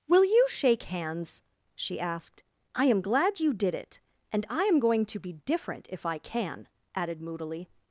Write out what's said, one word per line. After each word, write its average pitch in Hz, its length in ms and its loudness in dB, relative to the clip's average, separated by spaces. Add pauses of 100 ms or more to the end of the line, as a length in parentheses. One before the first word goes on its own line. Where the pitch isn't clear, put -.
"Will 359 180 6
you 453 240 6
shake 240 340 2
hands?" 165 580 -4 (340)
she - 240 -6
asked. 170 440 -6 (320)
"I 262 100 2
am 214 160 6
glad 277 380 0
you 311 140 2
did 185 200 0
it, - 260 -10 (320)
and 208 180 -2
I 294 160 -2
am 359 140 4
going 226 280 2
to 208 120 -8
be 175 140 -8 (120)
different - 440 -4
if - 160 -10
I 165 120 -2
can," 151 500 -6 (280)
added 170 260 -4
moodily. 160 480 -8 (200)